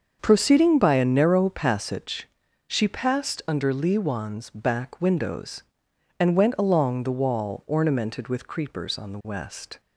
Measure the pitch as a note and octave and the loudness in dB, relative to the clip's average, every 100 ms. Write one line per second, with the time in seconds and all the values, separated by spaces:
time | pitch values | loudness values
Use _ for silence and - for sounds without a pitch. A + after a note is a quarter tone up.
0 | _ _ - G#3+ - C#4+ E4+ D4+ F3+ C3+ | _ _ 4 4 6 6 6 6 4 4
1 | B2+ C3 D#3+ F#3 F#3+ - C#3+ G#2 - - | 4 4 4 4 2 0 0 0 -4 -8
2 | - - - _ _ _ _ - G#3+ - | -8 -14 -14 _ _ _ _ -2 -2 0
3 | B3+ C#4 C#4 - - D3 C3+ C3+ E3+ G#3 | -2 -2 -4 -8 -4 0 0 0 0 0
4 | F3 A#2 G#2+ G#2+ - G#2+ B2 A#2 B2+ - | -2 -4 -6 -8 -10 -4 -2 -2 -6 -4
5 | F3+ F3 G2+ D2 - - _ _ _ _ | 0 0 -2 -6 -10 -16 _ _ _ _
6 | _ _ F3 F3 G#3+ A#3+ G3 E3+ C3 B2 | _ _ 2 4 2 2 2 2 2 -2
7 | B2 B2+ C3+ A#2 G#2 G2 - D#3 D#3+ C3 | -4 -2 -2 -2 -4 -8 -4 -2 0 0
8 | A2 A2+ A2+ B2 - - D3 - E2+ - | -2 -6 -6 -8 -6 -8 -6 -8 -8 -10
9 | G2 G2+ G#2+ G2 D2 - - - _ | -10 -12 -8 -8 -10 -14 -18 -20 _